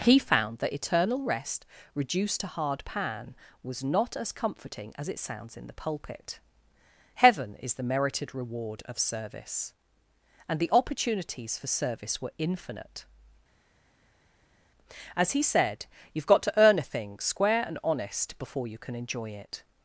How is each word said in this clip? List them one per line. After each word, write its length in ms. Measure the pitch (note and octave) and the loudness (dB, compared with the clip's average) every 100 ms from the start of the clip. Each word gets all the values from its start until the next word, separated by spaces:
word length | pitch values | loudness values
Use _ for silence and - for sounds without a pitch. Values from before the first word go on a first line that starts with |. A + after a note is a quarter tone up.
He 160 | A#3 C4+ | 8 8
found 400 | - B2 G#2+ A2+ | 8 2 2 -2
that 140 | C#3 | -4
Eternal 480 | C#3+ - E3+ F#3+ C4 | -4 0 2 2 0
Rest, 440 | C4+ A#2+ - - - - - | -2 -4 -4 -10 -12 -20 -8
reduced 480 | D3 C3+ F3+ G#3 - | -4 -2 0 0 -4
to 80 | F3+ | -6
hard 380 | - D3+ C#3 - | -4 -2 -2 -4
pan, 500 | G#3 D#3+ G#2+ B2 - - - | -4 -4 -6 -10 -16 -20 -12
was 220 | B2 B2+ | -8 -4
not 320 | C3+ F3 A#3 - | 2 2 2 -4
as 160 | A3 | -8
comforting 640 | - A3 - - - G#2+ - | -2 -4 -4 -12 -10 -10 -8
as 140 | D3 | -8
it 100 | - | -6
sounds 380 | - G#2+ A2+ - | -8 -8 -10 -12
in 80 | A#2 | -12
the 80 | |
pulpit. 680 | - - D3+ - - - - _ _ _ _ _ _ _ | -6 -6 -6 -8 -12 -12 -16 _ _ _ _ _ _ _
Heaven 400 | - B3+ F#3 G#2+ | 8 8 8 -6
is 200 | G#2 B2+ | -6 -8
the 140 | - B2 | -4 0
merited 460 | C3+ C#3 - C#3+ | 2 2 0 -6
reward 480 | C3 B2 A#2 A2 G#2+ - | -6 -6 -4 -4 -6 -8
of 100 | - | -4
service; 760 | - A2+ G#2+ A2 - - - _ _ _ _ _ _ _ - | -2 -2 -6 -10 -8 -8 -8 _ _ _ _ _ _ _ -4
and 100 | D#3 | -2
the 120 | E3 | 4
opportunities 840 | A#3 - C#4+ - G#3 F3 - A2+ - | 4 4 -2 0 -2 -4 -10 -8 -8
for 120 | C3+ | -4
service 520 | - C3 A2+ - - | -2 -2 -2 -6 -6
were 120 | B2+ - | -6 -2
infinite. 680 | D#3+ F3+ - G#2+ - - - - - - _ _ _ _ _ _ _ _ _ _ _ _ _ _ _ - - | -2 -2 -6 -10 -12 -16 -18 -20 -20 -20 _ _ _ _ _ _ _ _ _ _ _ _ _ _ _ -18 -8
As 180 | - F3+ | 0 2
he 100 | C#4+ | 2
said, 420 | D4 F#3 A#2+ G#2 - - - | 2 4 2 -2 -14 -18 -8
you've 140 | D#3 | -6
got 160 | - G3 | 6 6
to 180 | - - | 6 8
earn 200 | G#3+ F#3+ | 8 8
a 120 | - | 0
thing 280 | B2 G#2 G2+ | -6 -6 -6
square 460 | - - G3+ A3+ A#3 | -6 0 2 2 -2
and 100 | E3 | -2
honest 560 | D#3+ C#3+ G2+ - - - | 0 0 -2 -6 -6 -6
before 280 | - C#3 A#2+ | -6 -6 -6
you 120 | A2+ | -8
can 160 | - | -8
enjoy 340 | A#2+ A#2+ B2 A2 | -8 -6 -6 -6
it. 340 | G#2 - - _ _ | -10 -12 -14 _ _